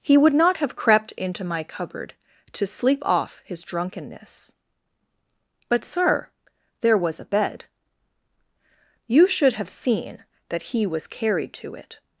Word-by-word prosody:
He 285 Hz, -1 st, +6 dB
would 300 Hz, +1 st, +7 dB
not 340 Hz, +5 st, +5 dB
have 290 Hz, -5 st, -3 dB
crept 215 Hz, -1 st, +4 dB
into 185 Hz, 0 st, -5 dB
my 170 Hz, -3 st, -3 dB
cupboard -, -, -9 dB, 0.4 s
to 200 Hz, -, -1 dB
sleep 260 Hz, +7 st, +1 dB
off -, -, 0 dB
his 175 Hz, -3 st, -8 dB
drunkenness." 175 Hz, +1 st, -5 dB, 1.1 s
"But, 240 Hz, 0 st, +1 dB
sir, 360 Hz, 0 st, +1 dB, 0.5 s
there 230 Hz, -2 st, +5 dB
was 170 Hz, -4 st, -2 dB
a -, -, -12 dB
bed." 205 Hz, +1 st, -1 dB, 1.4 s
"You 300 Hz, +10 st, +7 dB
should 290 Hz, -9 st, +4 dB
have 210 Hz, -, -6 dB
seen 235 Hz, -5 st, -2 dB, 0.2 s
that 170 Hz, 0 st, -4 dB
he 215 Hz, +5 st, -1 dB
was 160 Hz, -4 st, -4 dB
carried 215 Hz, -7 st, -2 dB
to -, -, -10 dB
it. -, -, -17 dB
220 Hz, 145 wpm, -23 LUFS, 180-280 Hz, 1.4 s, would